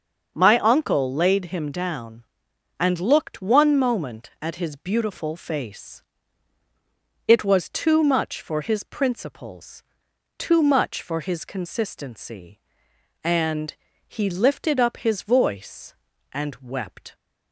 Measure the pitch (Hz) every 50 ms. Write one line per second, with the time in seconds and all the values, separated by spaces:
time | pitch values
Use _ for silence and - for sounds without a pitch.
0 | _ _ _ _ _ _ _ 147 180 202 226 - - 220 247 311 - - 175 143
1 | 135 131 131 147 170 185 196 202 185 160 190 175 156 147 139 180 180 180 160 131
2 | 117 113 113 117 - _ _ _ _ _ _ _ _ _ _ _ 170 185 180 165
3 | 175 226 277 311 - - - - 190 185 233 285 302 302 294 277 262 247 240 196
4 | 156 127 113 110 - - _ _ 156 165 156 160 175 156 147 139 _ 180 208 233
5 | 220 208 - - 165 151 160 170 - - 160 147 127 107 98 - - - - -
6 | _ _ _ _ _ _ _ _ _ _ _ _ _ _ _ _ _ _ _ _
7 | _ _ _ _ _ - 233 220 - 196 196 185 - - - - - 320 311 320
8 | 311 285 277 254 - - - - - - 160 151 151 - 220 208 - _ - -
9 | 277 254 240 - - 156 _ - - 110 92 87 - - - - _ _ _ _
10 | _ _ _ _ _ _ _ _ - - 339 330 294 285 285 226 131 - - -
11 | - - 165 165 - 190 180 160 - - - 190 180 - - - 220 - - -
12 | 143 131 117 - - - 117 98 87 85 - _ _ _ _ _ _ _ _ _
13 | _ _ _ _ - 165 175 170 160 160 156 156 156 151 - _ _ _ _ _
14 | _ _ - - 208 196 175 180 208 269 277 - - 320 294 247 247 233 - -
15 | - 233 214 190 - - 233 262 226 131 101 101 - - - - - - _ _
16 | _ _ _ _ _ _ - 143 147 147 135 - 131 123 127 131 107 92 _ -
17 | _ - - _ _ _ _ _ _ _